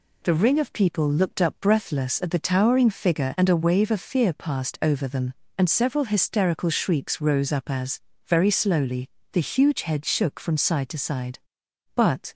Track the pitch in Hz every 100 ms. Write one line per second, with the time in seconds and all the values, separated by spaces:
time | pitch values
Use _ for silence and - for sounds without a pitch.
0 | _ _ - 160 220 285 294 - 190 -
1 | 147 147 185 - 165 - 196 214 - 143
2 | 127 - 175 165 - 185 220 254 247 -
3 | 190 156 131 - 185 170 165 180 208 214
4 | - 262 220 - 160 135 131 - 160 139
5 | 135 135 127 - - - 180 - 247 294
6 | 233 208 - 214 185 165 170 - - 151
7 | - - 151 139 139 139 - 135 131 -
8 | - _ _ 165 196 - 208 160 131 123
9 | 127 _ _ 156 151 - 285 - 165 151
10 | - - 151 - - 156 - 151 135 151
11 | - 131 123 - _ _ _ _ _ -
12 | 202 131 -